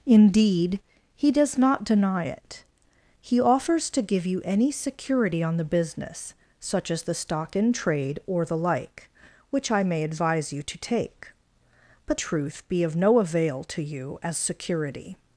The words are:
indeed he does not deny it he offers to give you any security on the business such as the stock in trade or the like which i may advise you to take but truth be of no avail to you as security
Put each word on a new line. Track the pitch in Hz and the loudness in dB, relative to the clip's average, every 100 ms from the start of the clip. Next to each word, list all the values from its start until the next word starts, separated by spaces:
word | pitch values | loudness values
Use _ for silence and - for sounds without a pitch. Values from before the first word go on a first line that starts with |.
indeed | - 220 214 202 214 180 180 196 _ _ _ | 8 8 8 6 2 2 0 -4 _ _ _
he | _ 294 | _ 2
does | 285 294 - | 4 2 4
not | 262 269 | 2 2
deny | 208 208 196 190 | 2 2 2 0
it | 139 - _ - _ _ _ _ _ _ | -4 -8 _ -20 _ _ _ _ _ _
he | - 240 | -2 2
offers | 247 269 - 330 - | 4 2 2 0 0
to | - | -4
give | 202 190 | 0 -2
you | 175 180 | 0 -4
any | - 196 262 | -2 0 0
security | - 277 - - 262 208 165 | -2 -8 -10 -2 0 0 0
on | 165 165 | -2 -2
the | |
business | 156 175 165 - - - - - _ _ | 0 0 -2 -6 -12 -12 -16 -20 _ _
such | - 196 - | -4 -4 -2
as | 165 | -6
the | - | -4
stock | 170 - 156 160 | -6 -4 -6 -4
in | 196 226 | 0 0
trade | 240 - 147 135 147 | 0 0 -2 -2 -6
or | - 175 | -4 -4
the | 165 165 | -2 -2
like | 175 139 - - - _ - _ _ | 0 -2 -4 -18 -20 _ -20 _ _
which | 277 - | -4 0
i | 208 | 0
may | 190 165 | 0 0
advise | 156 156 165 160 147 | -4 -2 0 0 -4
you | 143 | -8
to | - - | -10 -12
take | - 233 - _ - _ _ _ _ _ _ _ - | -4 -4 -4 _ -20 _ _ _ _ _ _ _ -6
but | 302 | -4
truth | - 160 147 - _ | -2 -2 -4 -8 _
be | 180 | -2
of | 170 160 | 0 2
no | 196 240 | 6 6
avail | 175 165 160 131 - | 4 0 0 -2 -8
to | - | -8
you | 147 143 131 - | -8 -8 -10 -8
as | 170 160 | -6 -4
security | - 170 - 170 147 123 113 190 _ | -6 -6 -4 -4 -4 -8 -14 -18 _